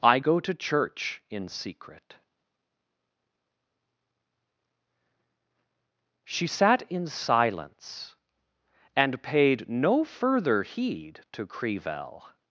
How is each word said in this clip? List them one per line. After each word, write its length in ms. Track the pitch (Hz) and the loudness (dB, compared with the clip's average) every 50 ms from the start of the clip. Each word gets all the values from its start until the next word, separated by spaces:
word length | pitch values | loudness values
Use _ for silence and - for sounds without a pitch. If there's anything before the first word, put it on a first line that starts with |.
| - | 6
I 160 | 117 120 | 6 6
go 220 | 135 139 151 165 175 | 6 4 2 2 2
to 160 | 165 190 180 | 0 -4 -6
church 680 | - - - 151 147 123 80 _ - - - - - _ _ | -6 -4 -2 0 0 0 -2 _ -10 -10 -10 -10 -12 _ _
in 200 | 110 101 95 87 | -8 -8 -8 -8
secret." 680 | - - - 101 87 _ - - 78 82 _ _ - _ _ _ _ _ _ _ _ _ _ _ _ _ _ _ _ _ _ _ _ _ _ _ _ _ _ _ _ _ _ _ _ _ _ _ _ _ _ _ _ _ _ _ _ _ _ _ _ _ _ _ _ _ _ _ _ _ _ _ _ _ _ _ _ _ _ _ _ _ _ _ _ _ _ _ _ _ _ _ _ _ | -10 -10 -10 -10 -12 _ -18 -20 -20 -20 _ _ -20 _ _ _ _ _ _ _ _ _ _ _ _ _ _ _ _ _ _ _ _ _ _ _ _ _ _ _ _ _ _ _ _ _ _ _ _ _ _ _ _ _ _ _ _ _ _ _ _ _ _ _ _ _ _ _ _ _ _ _ _ _ _ _ _ _ _ _ _ _ _ _ _ _ _ _ _ _ _ _ _ _
She 240 | _ - - - 175 | _ -10 -4 -4 -4
sat 360 | 165 - - 196 202 240 254 - _ | -4 2 4 6 6 6 4 2 _
in 180 | 180 180 175 | -6 -6 -6
silence, 1080 | 156 - - - - 120 117 117 117 98 85 73 71 _ _ - - - - - - _ _ _ _ _ _ _ _ _ _ _ _ _ _ _ _ _ | -6 -8 -8 0 2 4 4 4 2 0 -4 -10 -12 _ _ -20 -18 -16 -16 -18 -18 _ _ _ _ _ _ _ _ _ _ _ _ _ _ _ _ _
and 280 | 135 135 135 127 127 | 2 2 2 0 -6
paid 460 | - - 143 147 143 139 135 117 104 - | -6 -2 2 4 4 4 4 0 -2 -6
no 360 | 117 120 135 175 240 302 320 | -2 0 2 2 2 2 0
further 580 | - - - 247 254 269 254 180 139 110 101 | -2 -6 -4 0 0 0 2 2 2 2 2
heed 580 | 95 - - - 254 247 120 82 76 78 76 - _ _ | 0 -4 -6 -4 -4 -4 -4 -6 -10 -14 -18 -20 _ _
to 140 | - - 107 | -10 -10 -10
Crevel. 840 | - - - - 113 104 92 80 82 76 73 71 64 - - - - _ _ _ _ | -10 -8 -6 -4 -4 -4 -4 -4 -6 -6 -6 -10 -12 -14 -18 -20 -20 _ _ _ _